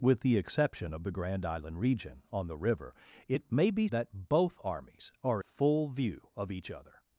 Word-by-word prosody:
With 130 Hz, -3 st, +6 dB
the 125 Hz, -3 st, +5 dB
exception 100 Hz, -, +1 dB
of 80 Hz, -, -8 dB
the 100 Hz, -, -3 dB
Grand 95 Hz, +1 st, -3 dB
Island 80 Hz, 0 st, -5 dB
region 100 Hz, -, 0 dB
on 95 Hz, -3 st, -2 dB
the 80 Hz, -2 st, -7 dB
river, 110 Hz, +7 st, -1 dB, 0.3 s
it -, -, -1 dB
may 155 Hz, -, +6 dB
be 220 Hz, 0 st, +3 dB
that 115 Hz, 0 st, 0 dB
both 150 Hz, -, +3 dB
armies 85 Hz, -9 st, -7 dB
are -, -, +1 dB
full 150 Hz, +2 st, +2 dB
view 130 Hz, -7 st, -3 dB
of 100 Hz, -1 st, -4 dB
each 90 Hz, -2 st, -8 dB
other. -, -, -14 dB
100 Hz, 190 wpm, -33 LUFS, 90-130 Hz, 0.3 s, With